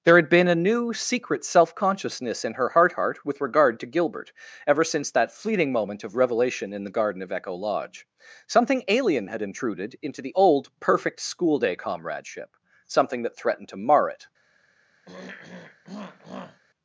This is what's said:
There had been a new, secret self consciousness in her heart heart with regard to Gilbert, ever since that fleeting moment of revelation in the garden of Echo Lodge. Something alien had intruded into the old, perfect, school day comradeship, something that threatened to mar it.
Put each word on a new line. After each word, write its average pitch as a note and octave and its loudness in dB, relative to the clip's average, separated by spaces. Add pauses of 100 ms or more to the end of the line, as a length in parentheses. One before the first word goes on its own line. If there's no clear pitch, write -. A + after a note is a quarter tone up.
There E3+ 8
had E3 6
been F3 6
a F3 4
new, A3+ 0
secret - -4
self E3+ 4
consciousness F#3+ -4
in A2 -6
her B2 0
heart E3+ 4
heart G2+ -4
with C#3+ -6
regard C3 2
to - -8
Gilbert, B2 -4 (320)
ever D3 4
since D3+ -4
that A#2 2
fleeting F3+ -2
moment G#2 -4
of G2+ -12
revelation A#2+ 0
in G2+ -8
the G2+ -8
garden G2+ -2
of F#2 -10
Echo F#2+ -8
Lodge. F2+ -6 (400)
Something B3 2
alien F#3+ 0
had G#2+ -6
intruded G2+ -6
into C#3 -12
the C3 -12
old, F3+ 2 (100)
perfect, F3+ -2
school D#3 -2
day G2 0
comradeship, E2 -10 (300)
something C3 0
that A2 -6
threatened G#2 -4
to - -16
mar A2 2
it. - -12 (2500)